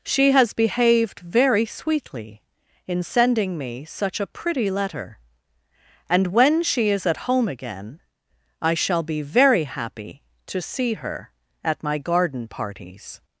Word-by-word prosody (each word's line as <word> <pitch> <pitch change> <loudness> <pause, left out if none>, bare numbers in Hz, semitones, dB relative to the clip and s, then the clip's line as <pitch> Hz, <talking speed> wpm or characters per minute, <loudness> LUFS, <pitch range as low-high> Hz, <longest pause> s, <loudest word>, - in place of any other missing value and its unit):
She 275 0 +4
has 260 -5 +5
behaved 230 0 +2
very 230 +5 +3
sweetly 125 - -5 0.5
in 180 -1 -2
sending 225 -4 +1
me 130 -1 -7
such 195 +5 -4
a 200 - -2
pretty 270 -12 -2
letter; 195 - -5 0.9
and 180 +2 +3
when 265 - +4
she 240 -10 +1
is 200 -2 -1
at 165 -3 +1
home 255 -2 +2
again 120 - -9 0.6
I 160 +1 +2
shall 165 0 0
be 155 -1 -4
very 235 - +5
happy 115 -2 -9 0.2
to 185 - -4
see 240 - -2
her - - -8 0.3
at 160 -1 -2
my 150 0 -1
garden 150 -6 -1
parties." 95 -3 -10
185 Hz, 140 wpm, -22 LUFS, 150-235 Hz, 0.9 s, has